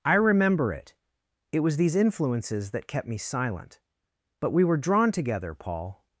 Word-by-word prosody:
"I - - +5
remember 195 - +4
it - - -15 0.6
it 155 - 0
was 155 -1 +1
these 170 0 +2
influences 120 - 0
that - - -7
kept 135 -4 -5
me 115 -2 -6
silent. 125 - -5 0.6
But - - -2
we 175 +3 +5
were 170 -2 +3
drawn 205 - +3
together, 110 - -4
Paul." 85 +4 -10
145 Hz, 165 wpm, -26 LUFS, -, 0.6 s, I